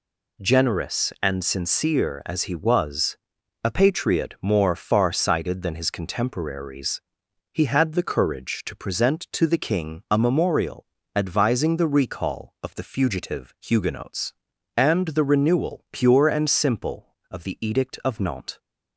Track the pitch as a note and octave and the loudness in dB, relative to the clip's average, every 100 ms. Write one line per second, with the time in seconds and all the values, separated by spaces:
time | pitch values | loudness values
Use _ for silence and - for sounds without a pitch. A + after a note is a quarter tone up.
0 | _ _ _ _ F#2 B2+ C3+ F#2+ D2 - | _ _ _ _ 2 4 4 0 -2 -4
1 | - - G2 F#2+ F2+ G2 E2+ - D#3+ D3 | -6 -2 0 0 -2 -2 -2 -2 0 0
2 | E2 C#2 - F2+ - E2+ G#2 A#2 D2+ D2 | 0 -4 -6 -6 -4 -2 2 2 0 -4
3 | - - _ _ _ _ A#2 - G3 F3+ | -6 -6 _ _ _ _ -4 4 2 4
4 | A2+ E2+ C2+ - G2 G#2 F#2+ E2+ - A2 | 0 0 -2 -6 0 4 2 0 2 2
5 | F#2 - - E2 E2 F#2 F2 E2 E2+ - | 2 0 0 0 0 -2 -4 -4 -6 -6
6 | E2 - B2 - D2+ C#2 C#2 C2+ C2+ - | -6 -4 -4 -4 -6 -6 -10 -8 -8 -8
7 | _ _ _ _ _ - C3+ C#3+ D#3+ D#3+ | _ _ _ _ _ -2 0 2 0 -2
8 | - - F2+ C2+ B1+ - - - G2+ F2+ | -2 0 0 -2 -8 -10 -10 -8 -6 2
9 | A#2+ D#3+ - - E3 D#3+ - F#2+ D#2 D#2+ | 2 0 -6 -2 0 0 0 -2 -2 -10
10 | _ G#2+ A#2+ C#3 F3+ D3 F2 - _ _ | _ 2 4 2 2 0 -2 -6 _ _
11 | _ G#2 F#2+ F#2+ G#2+ B2 D#3+ E3 D#3+ C#3+ | _ -2 0 2 2 2 0 2 2 2
12 | C3 - D#2+ C#2 - _ - - - - | 0 -2 -4 -4 -12 _ -10 -8 -8 0
13 | C3 G2 - C#2+ B1 _ - A#2 F2 C2 | 0 0 -4 -8 -8 _ 0 2 2 -4
14 | - - - _ _ _ _ - C#3 E3+ | -10 -10 -10 _ _ _ _ 0 2 2
15 | F3 D3 C#3 C#3+ C#3+ F3 D#2+ - _ - | 0 0 2 4 4 2 -2 -6 _ 2
16 | B2 C3 D3+ D3+ D3+ - C#3 A2+ D#2 - | 6 6 6 2 0 0 0 -2 -4 -6
17 | _ _ _ F2+ F#2+ - A2 A2 C3 - | _ _ _ -10 -8 -6 -2 0 -2 -4
18 | C3 A#2 F#2 C2 - - _ _ _ | -6 -2 -4 -4 -12 -18 _ _ _